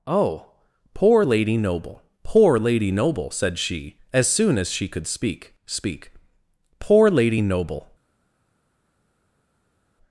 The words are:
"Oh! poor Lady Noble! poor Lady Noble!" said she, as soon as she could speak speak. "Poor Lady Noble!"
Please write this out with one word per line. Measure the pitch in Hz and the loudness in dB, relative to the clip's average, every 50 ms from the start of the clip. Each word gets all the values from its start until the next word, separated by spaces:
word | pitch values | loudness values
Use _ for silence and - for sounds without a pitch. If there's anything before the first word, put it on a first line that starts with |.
| _ | _
"Oh! | - 165 202 185 104 80 78 - _ _ _ _ _ _ _ _ _ _ | -2 -2 0 0 0 -4 -8 -14 _ _ _ _ _ _ _ _ _ _
poor | - 185 214 240 220 208 | 2 4 4 4 4 4
Lady | 139 113 110 110 107 110 | 2 2 2 2 0 0
Noble! | 113 107 95 90 85 85 - - - _ _ _ _ _ | 0 0 -2 -2 -4 -6 -12 -18 -20 _ _ _ _ _
poor | - - 220 214 180 131 | 2 4 6 6 6 4
Lady | 110 110 120 120 113 107 95 | 2 2 0 0 0 0 0
Noble!" | 95 101 120 165 151 98 71 67 | 0 0 0 -2 -2 -4 -8 -8
said | - - 104 92 87 | -6 -4 -4 -4 -4
she, | - - - 92 78 71 73 - _ - _ - | -6 -8 -8 -8 -8 -10 -14 -18 _ -18 _ -2
as | 131 120 | 0 0
soon | - - - 226 214 143 98 | 0 0 0 2 2 2 0
as | 90 - | -2 -4
she | - - 104 | -4 -6 -8
could | 92 - 87 80 | -6 -6 -8 -8
speak | - - - - 110 82 - - - _ _ _ | -8 -8 -4 -4 -6 -6 -6 -14 -20 _ _ _
speak. | - - - - 104 78 67 - - _ - _ _ _ _ _ _ _ _ _ _ _ | -14 -14 -8 -8 -8 -8 -8 -16 -20 _ -20 _ _ _ _ _ _ _ _ _ _ _
"Poor | _ - - 208 214 220 214 | _ 0 2 4 4 6 4
Lady | 185 135 117 117 113 110 | 4 2 2 2 0 0
Noble!" | 104 98 92 90 87 80 78 69 - _ _ _ _ _ _ _ _ _ _ _ _ _ _ _ _ _ _ _ _ _ _ _ _ _ _ _ _ _ _ _ _ _ _ _ _ _ _ _ _ _ _ _ _ _ | 0 0 -2 -2 -4 -6 -8 -12 -12 _ _ _ _ _ _ _ _ _ _ _ _ _ _ _ _ _ _ _ _ _ _ _ _ _ _ _ _ _ _ _ _ _ _ _ _ _ _ _ _ _ _ _ _ _